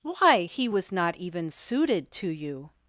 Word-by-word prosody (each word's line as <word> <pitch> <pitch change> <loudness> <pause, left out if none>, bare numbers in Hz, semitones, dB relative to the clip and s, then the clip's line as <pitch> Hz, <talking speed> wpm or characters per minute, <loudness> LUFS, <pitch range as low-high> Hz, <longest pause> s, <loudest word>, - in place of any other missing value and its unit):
Why, 335 - +5
he 240 +9 -3
was 200 -3 -2
not 170 -2 0
even 175 -2 -7
suited 240 - -1
to 195 - -5
you! 150 -2 -8
180 Hz, 165 wpm, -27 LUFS, 160-240 Hz, -, Why